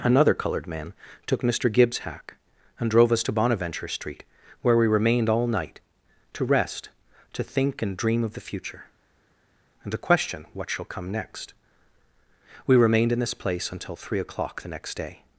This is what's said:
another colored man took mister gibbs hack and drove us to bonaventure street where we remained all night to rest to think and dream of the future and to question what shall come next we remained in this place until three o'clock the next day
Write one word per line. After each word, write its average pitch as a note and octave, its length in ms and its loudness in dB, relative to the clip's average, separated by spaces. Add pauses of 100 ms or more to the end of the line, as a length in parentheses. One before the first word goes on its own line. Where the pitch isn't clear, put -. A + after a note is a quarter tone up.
another B2+ 300 6
colored E2+ 320 -4
man D#2+ 280 -8 (340)
took - 160 -2
mister A#2+ 260 0
gibbs A#2+ 300 4
hack - 360 -12 (440)
and A#2 100 -2
drove A#2 220 6
us A2+ 120 2
to - 80 -2
bonaventure G#2 560 -2
street - 360 -10 (400)
where A#2+ 140 4
we A#2 100 4
remained A2 420 2
all A#2 180 2
night F#2 320 -4 (540)
to C3+ 120 -2
rest B2+ 440 -2 (440)
to B2 100 -4
think C3+ 380 -2
and G2 160 -4
dream A2+ 260 0
of A2 100 -6
the G#2 80 -10
future - 420 -12 (1000)
and G2+ 80 -8
to G#2 60 -4
question - 560 0
what - 180 -10
shall - 140 -6
come F#2 260 -8
next - 420 -8 (1120)
we C3 120 6
remained A#2 340 6
in A#2+ 80 0
this A#2+ 160 -4
place - 380 -4
until F2+ 240 -10
three - 240 -4
o'clock - 420 -6
the - 80 -12
next - 280 -10
day E2 260 -10 (160)